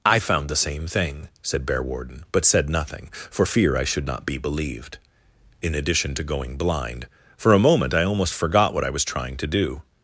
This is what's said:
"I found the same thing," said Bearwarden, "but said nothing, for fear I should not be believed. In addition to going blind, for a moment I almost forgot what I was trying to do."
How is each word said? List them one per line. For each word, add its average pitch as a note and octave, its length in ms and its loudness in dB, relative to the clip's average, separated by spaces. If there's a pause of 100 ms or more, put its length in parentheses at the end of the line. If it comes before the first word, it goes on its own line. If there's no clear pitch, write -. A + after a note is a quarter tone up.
"I A2 140 6
found D2+ 320 0
the D2 60 -4
same D2+ 320 -2
thing," D2+ 420 -4 (140)
said C2 220 -4
Bearwarden, B1+ 680 -6
"but - 120 2
said D2 260 4
nothing, D#2 400 -4 (200)
for - 160 2
fear E2+ 320 4
I C2 80 0
should C#2 220 -2
not C2 180 -6
be C2+ 140 -4
believed. C#2+ 600 -6 (640)
In E2 140 -2
addition D2 380 -2
to D2+ 100 -6
going C2+ 320 -6
blind, C#2 500 -4 (300)
for A2+ 160 4
a G2 80 8
moment G#2+ 340 4
I E2 100 2
almost G2 300 0
forgot G#2 400 2
what C#2 120 -2
I C#2 40 -2
was C#2 140 -2
trying B1+ 340 -6
to D2+ 100 -4
do." D2+ 340 -2 (220)